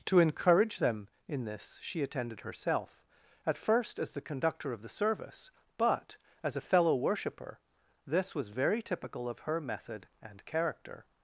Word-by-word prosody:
To 185 Hz, -, +7 dB
encourage 175 Hz, +6 st, +6 dB
them 105 Hz, -4 st, +1 dB, 0.2 s
in 135 Hz, -6 st, -3 dB
this 105 Hz, -4 st, -8 dB
she 165 Hz, -, -3 dB
attended 120 Hz, -7 st, -3 dB
herself, -, -, -2 dB, 0.4 s
at -, -, +1 dB
first 225 Hz, +1 st, +2 dB
as -, -, -2 dB
the 145 Hz, -, -6 dB
conductor 145 Hz, -1 st, -1 dB
of 110 Hz, -, -8 dB
the 115 Hz, -, -11 dB
service, 220 Hz, -, -2 dB, 0.3 s
but -, -, +2 dB, 0.3 s
as -, -, -1 dB
a -, -, -2 dB
fellow 175 Hz, -5 st, +5 dB
worshipper. 125 Hz, -, -2 dB, 0.5 s
This 185 Hz, +6 st, +1 dB
was 140 Hz, -9 st, -3 dB
very 130 Hz, -, +1 dB
typical 145 Hz, -, -5 dB
of 120 Hz, -, -5 dB
her 160 Hz, +2 st, -1 dB
method 115 Hz, -, -7 dB
and 105 Hz, -2 st, -15 dB
character. 160 Hz, 0 st, -3 dB
150 Hz, 160 wpm, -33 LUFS, 120-180 Hz, 0.5 s, To